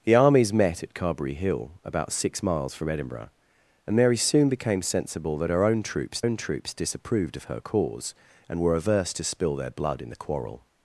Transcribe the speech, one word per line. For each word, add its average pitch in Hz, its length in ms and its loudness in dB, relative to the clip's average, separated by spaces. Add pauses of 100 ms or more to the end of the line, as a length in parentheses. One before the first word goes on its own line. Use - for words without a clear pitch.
The 110 120 6
armies 127 360 8
met 98 300 2
at - 140 -12
Carberry 76 400 -4
Hill, 76 380 -4 (120)
about 82 260 -4
six - 300 -4
miles 78 320 -2
from 78 160 -6
Edinburgh; 62 400 -6 (560)
and 104 100 -2
Mary 120 220 4
soon 147 320 4
became 110 320 0
sensible 82 560 -4
that 82 140 -2
her 90 160 4
own 110 160 2
troops - 400 -6
own 117 160 0
troops - 380 -6
disapproved - 640 -4
of - 80 -12
her 58 160 -8
cause, 64 540 -2 (340)
and 85 100 -4
were 85 160 2
averse 95 380 0
to 85 100 -8
spill 78 320 -2
their 65 160 -6
blood 76 300 -4
in 58 80 -12
the 58 80 -14
quarrel. 60 500 -8 (180)